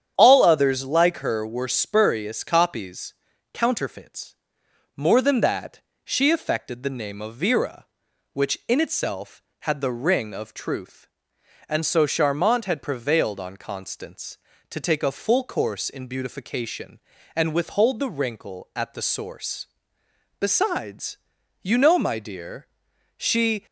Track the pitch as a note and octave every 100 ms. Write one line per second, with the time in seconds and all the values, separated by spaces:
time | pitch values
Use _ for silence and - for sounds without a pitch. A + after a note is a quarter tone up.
0 | _ - A#3 C4+ F#3+ D3+ C#3 C3 C3 D#3+
1 | F3 E3+ C3+ A2 A2 A#2+ B2+ - - G#3+
2 | G3 A2+ G#2 - - E3+ E3+ A#2 F#2+ F2+
3 | - _ _ _ _ - A#3+ B3 C3+ -
4 | - - - _ _ _ _ _ _ -
5 | D3+ A#3+ B3+ C4 C#3+ G2 F#2 - _ _
6 | - - C#4+ D#4+ - A#2 - B2 C#3 B2+
7 | G#2 G#2 G#2+ A#2 - A#3+ G2+ - _ _
8 | _ _ _ C#3 C#3 - - C4 D#4+ -
9 | A#2 F#2+ G2+ - _ _ - D3 C3 A#2+
10 | C#3+ E3 G#2+ G2 G#2+ - - B2+ F2+ -
11 | _ _ _ _ _ _ - D#3 D#3+ E3
12 | D3 - D3 C#3+ F#3+ A#3+ G3 D#3 - B2+
13 | A#2 D#3+ A#2+ G2 F#2 F#2+ - G2 F#2+ -
14 | F2 F2 - - _ _ _ D#3 D#3 D#3
15 | C#3+ - - B3+ B3+ - A#2+ G2+ - C3+
16 | B2+ B2+ B2 - - B2+ A#2 - G2 G2+
17 | _ _ - - E3 D#3 E3 - A#3 A3
18 | C4+ C#3+ B2+ A2+ G2+ F#2 - A#2+ A#2 -
19 | - - G2+ E2 - - - _ _ _
20 | _ _ _ _ G3+ - G4+ E4 G#2+ G2
21 | - - _ _ _ _ F3+ A#3+ C#4+ F4
22 | E3 A2+ G#2+ F#2 E2+ A#2 _ _ _ _
23 | _ _ - A#3 A3+ G#3+ _